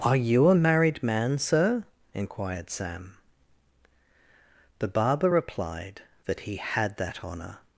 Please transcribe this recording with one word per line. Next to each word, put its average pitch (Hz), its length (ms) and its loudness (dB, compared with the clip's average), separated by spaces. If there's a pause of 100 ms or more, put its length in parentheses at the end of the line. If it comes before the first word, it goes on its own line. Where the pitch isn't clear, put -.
'Are 127 120 4
you 123 340 6
a 190 60 6
married 160 480 4
man, 117 340 0
sir?' 196 460 0 (320)
inquired 92 560 -6
Sam. 90 460 -10 (1600)
The 110 80 -2
barber 131 420 2
replied 95 760 -2 (220)
that - 160 -4
he 104 140 -8
had 104 440 -4
that 87 260 -6
honour. 87 340 -12 (180)